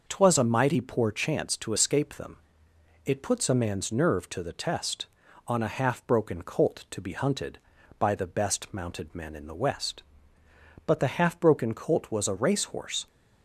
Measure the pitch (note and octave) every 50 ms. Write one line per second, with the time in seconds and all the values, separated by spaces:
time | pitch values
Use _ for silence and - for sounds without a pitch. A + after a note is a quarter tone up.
0 | _ _ - - G3 F#3 E3 C#3+ A#2+ A#2 A#2 A2+ C3 C#3+ E3 B2 - - - -
1 | A#2 G#2+ - - - - D3+ G2+ - - - - - A2+ G#2+ F#2+ - - - C#3+
2 | D3 - - - - - - - _ _ _ _ _ _ _ _ _ _ _ _
3 | _ - C3+ - - - B3 A#3 - - C3 B2 A#2 G#2+ G2+ F#2+ - - A2+ A#2
4 | E3 F3 A2+ F2+ - _ - G2 E2+ E2 - - - D#3+ D3 - - - - -
5 | - _ _ _ _ - - - _ - A#2+ A#2 A2 G#2+ - - C3 B2+ A#2+ -
6 | _ - B2+ A2 G#2+ - F2+ E2+ - - - - D#3 - - - - _ - -
7 | F2+ G2 E2 - C3+ C#3 C3+ - D2 C#2 C#2 - _ _ _ _ - - - _
8 | A2+ G#2 G#2 F#2+ G2 F2 - G#2+ G#2 G2 - - - - - F#2+ F2 F2 - -
9 | F2 D#2 - F2 D#2+ D#2 D2+ D2+ D2 D#2 D#2+ E2+ B2+ C#3 - - - - - -
10 | - _ - - _ _ _ _ _ _ _ - - - - - _ - D#3 -
11 | C#3+ C3 - - F3 E3+ - - - E3 C#3+ - C3+ A2+ A2 - - - D#3 -
12 | - - - G#2 G2+ A2 G2 F#2 A#2 D#3 G3+ - - - - - - - - -
13 | - _ _ _ _ _ _ _